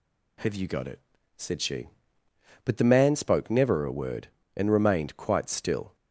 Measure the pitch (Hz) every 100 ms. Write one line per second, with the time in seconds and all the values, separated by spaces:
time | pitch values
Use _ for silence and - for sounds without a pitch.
0 | _ _ _ _ 110 101 92 76 64 -
1 | _ _ _ _ - 82 - 65 - _
2 | _ _ _ _ _ - - 113 120 123
3 | 139 147 - 85 - 117 131 82 71 67
4 | 65 57 - _ _ - 101 104 107 90
5 | 73 - - 92 67 - - 65 - _
6 | _